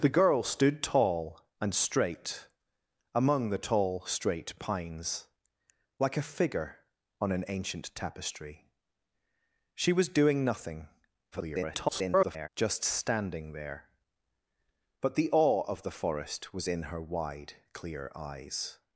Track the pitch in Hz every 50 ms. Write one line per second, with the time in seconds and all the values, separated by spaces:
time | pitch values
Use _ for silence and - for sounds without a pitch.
0 | - 139 - 165 190 185 151 123 110 - - - 139 139 147 151 - - - 139
1 | 117 95 87 82 80 78 - - _ _ _ _ 107 101 90 - - - - 139
2 | 110 87 82 - - - - - - _ _ _ _ _ _ _ _ _ _ _
3 | _ _ _ 120 131 139 147 135 120 107 101 95 - - 117 104 98 92 92 90
4 | - - - - - 104 87 82 - - - - - - 101 92 85 85 82 80
5 | 85 - - - - _ _ _ _ _ _ _ _ _ _ _ _ _ _ _
6 | 131 135 - 151 143 - - - 185 151 - 85 78 - - _ _ _ _ _
7 | _ _ _ _ 104 98 92 92 92 - 101 95 92 - - 87 - - _ -
8 | 95 85 - - 78 - - - 78 76 76 - _ _ _ _ _ _ _ _
9 | _ _ _ _ _ _ _ _ _ _ _ _ _ _ _ - - 175 180 180
10 | 180 143 - 147 147 151 143 143 135 127 107 - - - 78 80 80 - _ _
11 | _ _ _ _ _ _ - 87 85 80 73 92 82 78 - - - - - -
12 | - - - 190 190 95 - 80 76 76 _ - 113 104 - - - - - -
13 | - - 117 110 104 92 80 82 78 78 76 76 76 71 69 71 - _ _ _
14 | _ _ _ _ _ _ _ _ _ _ _ _ _ _ _ _ _ _ _ _
15 | - 131 131 151 160 156 - 160 156 139 113 95 - - 101 - - 92 - -
16 | - 87 76 73 71 - - - - - - 92 - 90 87 85 80 76 87 82
17 | 82 80 85 85 80 76 73 73 73 - - - _ _ _ - - 85 80 71
18 | 69 - - 78 78 71 71 67 67 - - - - - - _ _ _ _